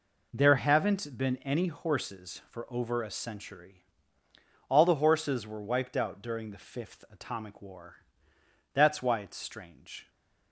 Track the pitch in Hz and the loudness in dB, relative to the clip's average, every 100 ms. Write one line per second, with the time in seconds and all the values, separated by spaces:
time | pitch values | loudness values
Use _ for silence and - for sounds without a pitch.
0 | _ _ _ 110 143 139 147 151 196 196 | _ _ _ 4 6 6 6 4 4 0
1 | 147 123 131 127 139 147 180 139 165 143 | -4 -2 -2 -2 -2 0 -2 -4 -2 0
2 | - 95 92 - - 117 117 120 117 120 | -2 -12 -14 -16 -12 -12 -6 -6 -2 -4
3 | 110 - - 104 - 90 90 98 _ _ | -4 -8 -8 -10 -12 -16 -18 -20 _ _
4 | _ _ _ _ _ _ _ 135 170 147 | _ _ _ _ _ _ _ 6 6 6
5 | 156 156 147 127 104 107 104 127 127 135 | 4 4 2 -4 -4 -10 -2 -2 0 -2
6 | 107 90 117 113 110 101 - 127 110 - | -2 -4 -8 -6 -8 -12 -12 -10 -10 -16
7 | - 104 - 117 110 - 98 92 87 - | -20 -18 -8 -8 -8 -14 -16 -14 -16 -20
8 | _ _ _ _ _ _ _ 139 147 - | _ _ _ _ _ _ _ 4 4 4
9 | 127 113 98 - - 113 87 69 85 - | -2 -2 -4 -14 -12 -14 -16 -20 -18 -18
10 | - _ _ _ _ | -18 _ _ _ _